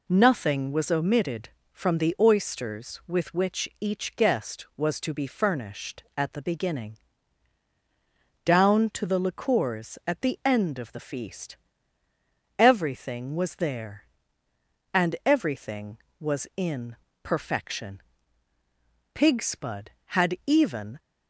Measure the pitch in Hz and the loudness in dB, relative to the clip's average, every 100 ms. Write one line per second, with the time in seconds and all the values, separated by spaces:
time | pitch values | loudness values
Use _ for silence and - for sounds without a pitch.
0 | _ 185 240 254 156 139 135 147 147 165 | _ 6 6 4 0 0 -2 -2 0 0
1 | 170 233 165 117 - _ _ _ 190 165 | 2 0 0 -6 -12 _ _ _ 0 2
2 | 165 - 226 208 - - 117 104 120 - | 0 4 4 4 0 -8 -8 -8 -12 -16
3 | - 175 - 165 185 - - _ 208 214 | -4 -4 -2 -2 -2 -4 -10 _ -6 -6
4 | - - 214 120 - - - - 151 - | -8 2 2 2 -4 -16 -16 -2 -2 -2
5 | - 147 139 - 208 160 104 104 - - | -6 -4 -6 0 0 0 -6 -10 -12 -14
6 | _ - 139 - 139 165 185 143 110 110 | _ -6 -4 -4 -6 -4 -4 -4 -8 -14
7 | _ _ _ _ _ _ _ _ _ _ | _ _ _ _ _ _ _ _ _ _
8 | _ _ _ _ - 175 196 214 220 - | _ _ _ _ 4 6 6 4 2 -2
9 | 180 185 185 - - 240 135 110 113 - | -2 0 0 -4 0 0 0 -4 -10 -10
10 | - 175 262 - 269 247 180 127 117 - | -6 -2 -2 0 0 2 0 -4 -10 -12
11 | - 131 104 - - - _ _ _ _ | -10 -8 -8 -12 -18 -20 _ _ _ _
12 | _ _ _ _ _ - 240 226 156 127 | _ _ _ _ _ 6 6 6 -2 -6
13 | - 120 127 156 180 - 160 123 110 101 | -8 -8 -6 -4 -4 -2 -4 -4 -10 -14
14 | _ _ _ _ _ _ _ _ _ 190 | _ _ _ _ _ _ _ _ _ 0
15 | 175 156 - 277 160 135 - 104 104 110 | 0 0 2 2 2 -6 -8 -8 -10 -14
16 | _ _ 151 143 - - 175 135 120 117 | _ _ -4 -4 -4 -4 -4 -4 -8 -14
17 | _ _ - 160 - 123 - - 104 98 | _ _ -4 -4 -2 -6 -4 -10 -10 -14
18 | _ _ _ _ _ _ _ _ _ _ | _ _ _ _ _ _ _ _ _ _
19 | _ - 311 240 - - 131 101 107 _ | _ 2 4 4 -4 -8 -8 -8 -12 _
20 | _ 190 175 180 - 311 302 113 104 135 | _ 0 0 -2 2 2 2 -2 -8 -14
21 | _ _ | _ _